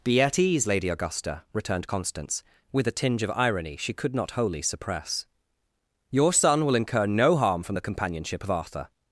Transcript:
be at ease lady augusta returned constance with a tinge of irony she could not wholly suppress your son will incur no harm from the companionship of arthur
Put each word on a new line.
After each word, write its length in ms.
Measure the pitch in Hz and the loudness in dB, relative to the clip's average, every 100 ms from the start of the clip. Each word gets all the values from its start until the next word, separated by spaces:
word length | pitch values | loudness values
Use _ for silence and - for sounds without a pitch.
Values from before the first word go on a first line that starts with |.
be 160 | 127 123 | 4 4
at 200 | 139 - | 4 4
ease 260 | 185 160 | 2 2
lady 240 | 107 98 90 | 2 2 0
augusta 540 | 85 87 - 85 76 _ | -2 -4 -4 -6 -8 _
returned 340 | - - 92 | -6 -2 -4
constance 580 | - 98 90 - 71 - _ _ _ | -2 -4 -4 -8 -8 -10 _ _ _
with 160 | 135 120 | -2 -2
a 40 | |
tinge 320 | - 131 117 | 0 0 0
of 80 | 107 | -2
irony 440 | - 123 95 80 71 | 0 0 0 -4 -8
she 160 | - | -8
could 220 | 110 143 | -4 -4
not 160 | 127 98 | -2 -4
wholly 300 | - 110 82 | -2 -2 -2
suppress 640 | - - - 85 - - - _ _ _ _ _ _ _ _ | -6 -6 -6 -6 -6 -8 -8 _ _ _ _ _ _ _ _
your 200 | 127 160 | 2 4
son 340 | 175 170 147 | 4 4 4
will 100 | 147 | 4
incur 300 | 120 110 120 | 2 2 2
no 300 | 101 104 135 | 2 4 4
harm 280 | 170 110 90 | 4 2 0
from 120 | 87 | -2
the 80 | 98 | -6
companionship 640 | - 95 95 82 78 87 | -4 -4 -4 -4 -6 -6
of 60 | 98 | -2
arthur 400 | 87 78 73 69 _ _ | -4 -4 -10 -12 _ _